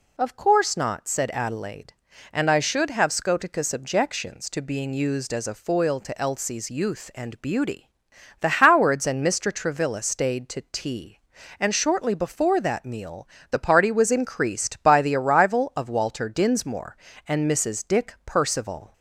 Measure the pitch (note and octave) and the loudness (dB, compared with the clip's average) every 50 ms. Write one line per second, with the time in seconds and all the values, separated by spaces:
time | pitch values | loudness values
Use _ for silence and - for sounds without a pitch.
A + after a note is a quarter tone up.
0 | _ _ _ - B3+ B3 _ - - G4 G#4 G#4 G4+ - - F3+ C3+ A#2 G2+ - | _ _ _ -4 -4 -4 _ 0 4 6 6 6 4 2 -2 0 0 -2 -2 -4
1 | _ - - - C3+ - - B2+ A#2+ A2+ A2+ A2 G#2 G2+ G#2+ G2 - - _ _ | _ -6 -2 -2 -2 -2 -2 -4 -4 -4 -4 -6 -8 -10 -12 -14 -18 -20 _ _
2 | _ _ - - - - - D3+ D#3 D#3 D#3 D3+ D3 - - C4+ D#4+ D4 A#3+ A3 | _ _ -20 -20 -20 -8 -4 0 2 4 4 2 2 0 0 -2 -2 -2 0 0
3 | F3+ D3+ - - - F#3 F3+ F3 - F3 - E3 D3 - - B2+ C3+ - - G3 | 0 0 0 -4 -2 -2 -2 -2 -2 -6 -6 -6 -4 -4 -6 -6 -6 -2 0 0
4 | C4+ D4 - - - - - - - - - D#3+ C#3 C#3 C#3+ C#3 C3+ C3+ C3+ C3+ | 0 0 -4 -10 -10 -10 -12 -14 -14 -8 -8 -8 -6 -6 -6 -6 -4 -4 -4 -2
5 | C#3+ C#3+ C#3 C#3 C3 - A#2+ A#2 A2+ A2 G#2+ - _ - E3+ F3 E3+ D#3 C#3 C3 | -2 -2 -2 -4 -4 -4 -6 -6 -6 -6 -10 -8 _ -2 0 2 2 0 0 -4
6 | - - - - C3+ C#3 C3+ C3 - - B2 A2+ A2 - A#2+ C#3 F#3+ G#3+ D3+ - | -6 -10 -8 -4 -4 -4 -4 -4 -8 -8 -8 -8 -10 -8 -6 -4 -4 -4 -4 -8
7 | - - - B2+ A#2+ A#2+ A2+ _ - D#3+ F#3 B3+ C#4+ F#3+ - - _ _ _ _ | -14 -16 -14 -12 -10 -10 -12 _ -6 -4 -2 -2 -2 -4 -6 -10 _ _ _ _
8 | _ _ _ - - - - _ - D#3+ - - C4+ B3+ A#3 G#3+ G#3+ D3 C#3 C#3 | _ _ _ -20 -20 -20 -10 _ -2 -2 2 6 6 6 6 6 4 4 2 0
9 | - D3 C3 C3+ C#3 E3+ F#3 - - G#3 - - - E3+ C#3+ D3 E3 C#3 A2 G#2 | -2 -4 -2 0 0 0 0 0 -4 -6 -6 -4 -6 -6 -4 -2 -4 -4 -4 -4
10 | - - - - C#3 C3 B2 B2 B2 - - C3+ - _ - - - D3 B2+ G#2+ | -6 -6 -4 -2 -2 -2 -2 -4 -8 -8 -12 -12 -12 _ -12 -8 -6 -6 -8 -8
11 | E2 G2+ G#2+ _ _ _ _ - - - - _ G3 G#3 G#3 - - D4 F4 - | -10 -14 -20 _ _ _ _ -20 -20 -20 -6 _ -2 -2 0 0 0 0 0 0
12 | - B3 G#3 D#3+ F3 - - - D4+ F4 G4 F4+ G#3 E3 A#2 - - B2+ A#2+ A2 | 0 -2 -2 -2 -4 -6 -2 0 2 2 2 2 0 -2 -4 -4 -6 -8 -8 -8
13 | G2 E2 E2+ F#2+ - _ - - - _ - - - - D#3+ E3+ F#3+ A3 A3+ A3 | -8 -10 -12 -14 -16 _ -20 -20 -8 _ -4 -4 2 6 6 6 6 6 4 2
14 | A3+ G#3+ B3 B3+ B3+ - - - D3 A2+ G2+ - - - - - _ D#3 D3 D3 | 4 4 2 0 0 -4 -2 -2 -2 -2 -2 -4 -6 -8 -8 4 _ 8 8 8
15 | C#3 C#3+ C#3+ C3+ C3 C#3 C#3 D#3+ F#3 G3 A3 A#3+ C4 - _ - B2+ A#2 A#2 A#2 | 6 2 0 0 2 4 6 6 6 6 4 0 0 0 _ -8 -6 -2 0 0
16 | A2 A2+ - - B2 A2 A2 D#3+ F#3+ A#3 B3+ A#3 - C#3+ A2+ F#2 - - - _ | 0 0 -2 -4 -6 -4 0 0 2 2 2 0 -2 -6 -8 -8 -8 -10 -16 _
17 | - - - - _ - D3+ D3+ D3+ D3+ D3+ - - A#2 G#2+ - - _ F#3 A#3 | -20 -20 -20 -20 _ -2 0 0 2 2 2 0 0 -4 -4 -6 -2 _ 0 0
18 | A#3+ - - _ _ - - F3 D3 - - C3+ A2 G#2+ F2+ D2 C#2+ - _ _ | 0 -2 -18 _ _ -2 0 0 0 2 -2 -4 -6 -6 -10 -10 -12 -20 _ _